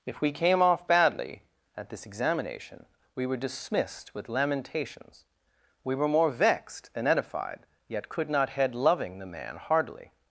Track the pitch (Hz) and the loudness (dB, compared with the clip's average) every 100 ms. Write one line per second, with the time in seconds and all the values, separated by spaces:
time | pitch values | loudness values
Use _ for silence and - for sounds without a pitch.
0 | - - 147 147 170 185 180 170 - 175 | -8 -2 -2 2 2 6 6 4 4 6
1 | 160 - 65 - _ _ _ - 101 107 | 6 2 -8 -10 _ _ _ -12 -10 -10
2 | 107 101 131 165 92 52 - - - _ | -12 -2 0 0 -4 -10 -14 -18 -20 _
3 | _ - 127 131 127 - - 202 - - | _ -6 -4 -2 -4 -8 -2 0 0 -6
4 | - 107 98 120 143 143 131 165 135 - | -12 -12 -4 -2 0 -2 -4 -6 -6 -12
5 | - - _ _ _ _ _ _ 131 135 | -20 -20 _ _ _ _ _ _ -6 0
6 | 151 151 160 120 214 160 - - - - | 2 4 2 4 2 2 -6 -18 -10 -2
7 | 123 160 - 78 50 - _ _ _ 110 | 2 2 0 -6 -6 -10 _ _ _ -8
8 | - - 147 147 135 - 131 120 139 170 | -6 -6 -2 0 0 0 0 4 2 2
9 | 98 92 95 82 58 69 - 160 151 - | -2 -8 -10 -8 -8 -10 0 2 2 -8
10 | - _ _ | -16 _ _